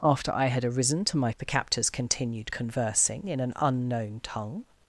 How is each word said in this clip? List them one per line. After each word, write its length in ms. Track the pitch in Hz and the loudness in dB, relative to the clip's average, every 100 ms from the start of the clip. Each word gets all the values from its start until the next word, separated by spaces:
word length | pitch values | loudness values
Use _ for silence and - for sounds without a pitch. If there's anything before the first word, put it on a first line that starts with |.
After 280 | 160 135 - | 6 4 2
I 160 | 113 135 | 0 2
had 180 | 127 | 2
arisen 400 | 120 123 127 156 | 0 2 2 2
to 120 | 208 151 | 2 2
my 140 | 120 - | 0 -2
the 60 | |
captors 460 | - 135 - - 113 | -2 -2 0 -2 0
continued 640 | - 120 - 120 113 107 | -2 -2 0 -2 -4 -6
conversing 760 | - 117 127 113 104 - 113 202 | -4 -2 0 0 2 0 0 -4
in 140 | 139 | -2
an 140 | 123 - | -2 0
unknown 640 | 143 127 123 117 107 110 | 2 2 0 -2 -4 -8
tongue. 440 | - 110 107 175 - _ | -8 -6 -6 -8 -12 _